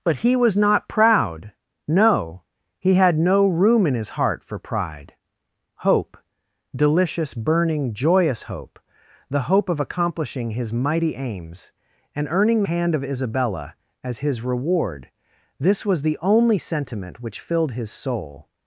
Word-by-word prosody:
But 165 -4 +1
he 240 +3 +2
was 235 -5 +3
not 210 0 +3
proud! 200 - +3 0.4
No, 155 - +2 0.4
he 185 0 +3
had 180 -4 +4
no 195 +4 +4
room 195 +4 +4
in 145 - +1
his 110 -3 -4
heart - - -1
for - - -8
pride: 75 -2 -6 0.7
hope, - - +1 0.6
delicious, 155 +2 +1
burning, 155 +1 0
joyous 155 - +2
hope, - - -11 0.5
the 140 0 -1
hope 190 +6 +2
of 170 -4 -1
accomplishing 150 -7 -3
his 115 0 -4
mighty 155 +7 0
aims 90 -10 -9 0.4
and 150 0 -2
earning 210 +4 +3
hand 170 -1 -1
of 150 - -1
Isabella 125 - -3 0.3
as 125 -2 -5
his 140 -5 -2
reward, 125 - -2 0.5
this 195 +9 +1
was 185 -8 +1
the 155 0 -1
only 215 +4 +4
sentiment 120 - -6
which 115 -3 -7
filled 165 -4 -1
his 115 -2 -6
soul! 90 - -6
150 Hz, 140 wpm, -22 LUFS, 120-185 Hz, 0.7 s, had